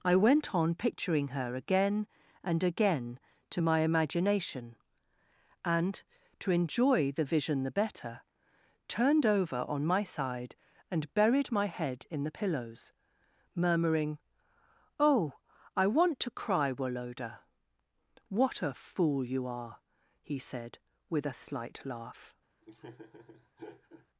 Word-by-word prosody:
I 180 -1 +5
went 235 +6 +5
on 165 -1 +3
picturing 165 - 0
her 130 -2 -4
again 195 +9 +1 0.4
and 170 -1 0
again 165 - +1 0.3
to 175 - -1
my 160 -1 +4
imagination, 160 - +1 0.9
and, 170 +3 0 0.4
to 190 - 0
enjoy 175 - +3
the 155 +1 -1
vision 145 -2 +1
the 135 - -5
better, 210 +2 -2 0.7
turned 285 +3 +4
over 190 -11 +2
on 145 +3 -2
my 180 +5 +3
side 125 -8 -5 0.3
and 155 -5 -3
buried 240 +6 +4
my 205 -2 +2
head 140 -9 -5
in 145 -4 -3
the 155 - -3
pillows, 140 - -4 0.6
murmuring, 165 -3 +2 0.8
"Oh, 255 - +4 0.4
I 190 +1 +4
want 320 - +3
to 245 - -3
cry, 150 - +1
Woloda." 125 -2 -5 0.9
"What 250 +6 +1
a 140 - -2
fool 145 -8 0
you 130 0 -3
are!" 120 -2 -8 0.4
he 145 - -5
said 120 -2 -7 0.3
with 150 -3 -1
a 140 - -3
slight 130 -5 -7
laugh. 115 -3 -10
160 Hz, 120 wpm, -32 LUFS, 135-200 Hz, 0.9 s, I